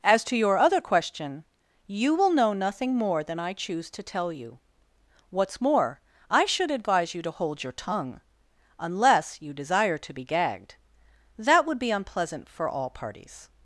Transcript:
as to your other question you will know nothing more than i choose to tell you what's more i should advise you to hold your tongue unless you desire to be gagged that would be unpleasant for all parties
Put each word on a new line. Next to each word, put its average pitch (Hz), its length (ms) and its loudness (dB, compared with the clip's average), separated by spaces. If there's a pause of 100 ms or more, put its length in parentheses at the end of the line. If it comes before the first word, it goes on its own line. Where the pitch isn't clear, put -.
as 214 200 6
to - 120 -4
your 208 220 4
other 339 240 4
question 160 640 -2 (400)
you 233 300 0
will 381 160 4
know 240 220 4
nothing 202 420 -2
more 196 280 0
than 165 140 -6
i 175 160 -6
choose 165 380 -8
to - 100 -12
tell 175 320 -4
you 120 260 -14 (720)
what's 185 320 -2
more 240 400 2 (260)
i 254 180 4
should 349 260 -2
advise 196 420 0
you 175 80 -8
to 165 80 -6
hold 156 320 -4
your 127 100 -8
tongue 165 500 -6 (580)
unless 180 640 2
you 147 100 -12
desire 165 460 0
to - 140 -14
be 131 120 -10
gagged 127 500 -4 (600)
that 294 300 6
would 311 100 -2
be 240 140 -2
unpleasant 180 580 -4
for - 180 -4
all 131 220 -4
parties - 600 -12 (140)